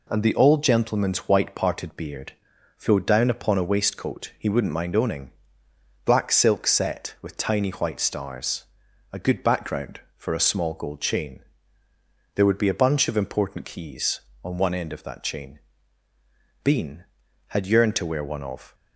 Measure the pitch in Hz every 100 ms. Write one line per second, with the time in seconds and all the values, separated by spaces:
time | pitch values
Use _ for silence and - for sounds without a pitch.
0 | _ 107 107 - 135 151 - 117 113 107
1 | 98 92 - 98 98 - 92 87 82 -
2 | 78 69 69 - _ _ _ _ - 101
3 | 87 107 123 117 - 95 87 101 - -
4 | 76 - - _ 107 110 98 78 87 101
5 | 123 73 65 _ _ _ _ _ _ _
6 | - 123 - - 117 107 - - 92 -
7 | - - 82 - - 107 101 - 85 -
8 | - 78 69 64 - - _ _ _ _
9 | _ 98 131 107 117 123 - 71 69 -
10 | _ _ - 80 - 95 85 80 76 73
11 | - 101 73 67 _ _ _ _ _ _
12 | _ _ _ - 101 98 101 92 131 143
13 | - 107 101 - 98 - - - 80 64
14 | - - _ - 90 90 92 90 82 78
15 | - 62 - 76 67 69 _ _ _ _
16 | _ _ _ _ _ _ - 143 76 82
17 | - _ _ _ _ 107 95 113 113 -
18 | 85 78 71 73 67 65 - _ _